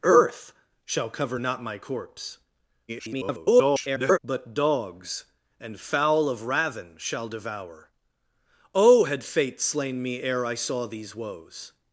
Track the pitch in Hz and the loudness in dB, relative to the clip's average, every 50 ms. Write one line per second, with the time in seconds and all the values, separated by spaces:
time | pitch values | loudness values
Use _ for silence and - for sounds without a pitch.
0 | - 170 107 240 208 - - - - - _ _ _ _ _ _ _ - - 151 | 6 8 8 8 8 6 -2 -10 -18 -20 _ _ _ _ _ _ _ -6 -4 -4
1 | 123 113 - - 143 120 127 123 123 127 127 123 123 113 107 101 - - 131 117 | -4 -4 -4 -4 -4 -2 -2 -4 -2 -4 -4 -4 -6 -10 -10 -10 -8 -8 -8 -8
2 | 92 - _ - - - - _ _ _ _ _ _ _ _ _ _ - 117 117 | -8 -10 _ -14 -14 -14 -14 _ _ _ _ _ _ _ _ _ _ -12 -12 -10
3 | - 110 127 135 123 - 131 82 80 - 233 247 135 139 143 131 - 139 135 127 | -8 -8 -8 -6 -4 -6 -6 -2 0 6 6 6 6 6 2 0 0 -4 -2 0
4 | 131 135 190 175 - 123 135 123 - 117 107 135 143 151 151 131 107 92 87 90 | 2 2 2 2 2 -4 -6 -6 -6 -6 -2 0 2 2 2 0 -2 -8 -12 -14
5 | - - - - - _ _ _ _ _ _ _ 117 113 107 95 - - - 143 | -12 -10 -10 -10 -12 _ _ _ _ _ _ _ -14 -14 -12 -12 -6 -2 0 2
6 | 147 151 156 160 156 139 127 107 113 120 131 151 165 156 113 110 90 85 82 82 | 4 4 4 4 2 0 -2 -4 -4 -2 -2 0 -2 -2 -6 -8 -14 -14 -18 -12
7 | - - 147 123 113 110 113 110 98 113 107 101 95 87 82 78 - _ _ _ | -8 -8 -6 -6 -6 -8 -10 -8 -8 -8 -8 -8 -10 -14 -16 -20 -20 _ _ _
8 | _ _ _ _ _ _ _ _ _ _ _ _ _ _ _ 190 208 233 247 240 | _ _ _ _ _ _ _ _ _ _ _ _ _ _ _ 6 8 8 8 8
9 | 185 139 143 131 - - - 165 143 127 - - - - - 147 139 135 127 127 | 6 2 0 -4 -6 -2 0 0 0 0 -2 -4 -4 -2 -2 -2 -2 -2 -4 -4
10 | 127 127 123 123 - 131 127 127 123 117 120 117 - - 135 123 120 107 113 110 | -4 -4 -6 -4 -4 -2 -2 -2 -2 -2 -4 -4 -4 -4 -2 -4 -4 -6 -8 -10
11 | 107 95 92 110 113 107 95 85 82 - - - - - _ _ _ _ | -10 -10 -10 -8 -8 -8 -8 -10 -14 -18 -18 -18 -18 -18 _ _ _ _